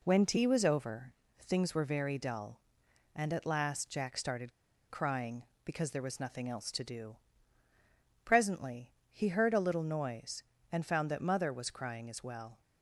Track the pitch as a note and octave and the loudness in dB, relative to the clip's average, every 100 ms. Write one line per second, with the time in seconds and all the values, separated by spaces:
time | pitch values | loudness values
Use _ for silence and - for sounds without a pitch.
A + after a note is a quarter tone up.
0 | - F#3+ G3 A#3 B3 B3+ F3+ D3 B2+ A2 | 6 6 6 4 4 6 6 4 0 -8
1 | B2+ _ _ _ - F#3 F3+ D#3+ C#3+ D3 | -10 _ _ _ -2 0 2 0 0 -2
2 | C#3+ C#3 C3 A2+ G#2 B2 _ _ _ _ | -2 -2 -4 -4 -8 -14 _ _ _ _
3 | _ - D3+ D#3+ D#3+ D#3 D3 C#3+ - D3 | _ -6 -2 -2 0 0 0 -2 -6 -4
4 | C3 - - B2 B2 _ _ _ _ - | -4 -4 -6 -6 -8 _ _ _ _ -4
5 | D3+ C3 A#2+ A#2+ - _ - - D#3 C#3 | -2 0 -4 -8 -14 _ -12 -4 -4 -2
6 | C3 - C3 - B2 A#2 - - B2 A#2 | -6 -6 -6 -4 -6 -6 -6 -8 -8 -10
7 | A2 A2 _ _ _ _ _ _ _ _ | -10 -14 _ _ _ _ _ _ _ _
8 | _ _ - A#3 G3+ F#3 C3 A#2+ B2 _ | _ _ 6 6 6 -2 -6 -10 -14 _
9 | _ - G#3 F3+ A3+ G#3+ F3+ E3+ D#3+ D#3 | _ -2 0 4 4 6 4 0 0 -2
10 | C3+ A#2 - - _ _ _ E3+ D#3+ D#3+ | -2 -6 -10 -12 _ _ _ -4 0 0
11 | D3+ D3 F3 F#3+ E3 B2 B2 - B2+ A#2 | 0 -2 0 0 0 -4 -8 -8 -8 -8
12 | A#2 A2+ B2+ A#2 A2+ A#2 _ _ | -10 -12 -10 -10 -12 -16 _ _